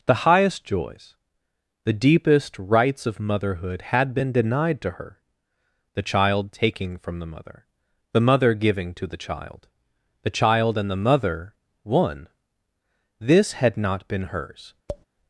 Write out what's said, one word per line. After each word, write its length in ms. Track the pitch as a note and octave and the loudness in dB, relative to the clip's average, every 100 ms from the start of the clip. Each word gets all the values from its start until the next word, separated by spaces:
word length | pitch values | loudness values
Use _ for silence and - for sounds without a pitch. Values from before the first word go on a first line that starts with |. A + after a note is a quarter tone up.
| - | 0
The 160 | B2 | 2
highest 380 | E3 F3+ G3 - | 4 4 4 -2
joys, 520 | - F#2+ B1+ - - _ _ _ _ _ _ _ | -4 -4 -4 -12 -20 _ _ _ _ _ _ _
the 100 | - | -4
deepest 640 | G#2+ C3 D#3+ - D3 - - | 2 4 4 6 2 2 -14
rights 480 | F#2+ A2+ C3 C#3 | 2 2 2 -2
of 140 | A#2+ G#2 | -6 -4
motherhood 640 | G#2 G#2 G2 F2 F2+ F#2 | -2 -2 -2 -4 -6 -8
had 320 | - B2 C3+ | -2 0 0
been 160 | B2 C3+ | -2 0
denied 500 | B2 A2 C3 E3 C3+ | 0 0 0 -2 -4
to 100 | F#2+ | -6
her 280 | - - - _ _ _ _ _ _ _ | -8 -16 -16 _ _ _ _ _ _ _
the 80 | - | -10
child 520 | G2 G2+ G2 G2+ G2+ | -2 0 2 0 -4
taking 440 | - A2 - F#2 F2+ | -2 -2 -2 -10 -8
from 220 | - E2+ | -10 -10
the 60 | |
mother, 420 | E2 D#2 - - _ _ _ _ _ | -10 -12 -16 -20 _ _ _ _ _
the 80 | A#2 | 2
mother 320 | A#2 C3+ B2 | 4 4 4
giving 420 | G#2+ G#2+ G2 F2 | 2 0 0 -6
to 140 | F2 F2+ | -8 -10
the 100 | E2+ | -10
child, 500 | - E2 - - _ _ _ _ _ _ | -10 -10 -10 -18 _ _ _ _ _ _
the 80 | G#2+ | -6
child 480 | - A#2 A2+ A2+ G#2+ | 2 2 4 2 0
and 120 | G2+ | -4
the 80 | F#2+ | -2
mother 580 | A2 C#3+ G2+ D#2+ F#2 _ _ _ | 2 2 0 -4 -10 _ _ _
one: 460 | G#2 C#3 C3+ C#2+ - _ _ _ _ _ _ _ _ _ | -2 -2 -2 -6 -18 _ _ _ _ _ _ _ _ _
this 340 | A2+ F3+ G#3 | 4 4 4
had 220 | - B2 | 0 0
not 320 | G#2+ G2+ F#2+ - | 0 -2 -4 -4
been 180 | G2+ F2+ | -6 -4
hers. 460 | F2+ C#2 - - _ _ - _ _ | -8 -10 -16 -20 _ _ -14 _ _